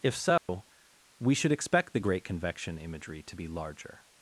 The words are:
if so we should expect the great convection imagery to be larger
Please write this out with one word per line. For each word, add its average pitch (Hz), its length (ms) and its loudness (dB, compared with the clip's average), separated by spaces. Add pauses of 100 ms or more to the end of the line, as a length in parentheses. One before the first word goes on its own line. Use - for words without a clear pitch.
if 127 140 2
so 98 500 0 (540)
we 123 160 4
should 151 160 2
expect - 420 2
the 123 60 2
great 95 260 2
convection 85 560 -4
imagery 78 440 -10
to - 140 -16
be 85 120 -8
larger 80 600 -10 (140)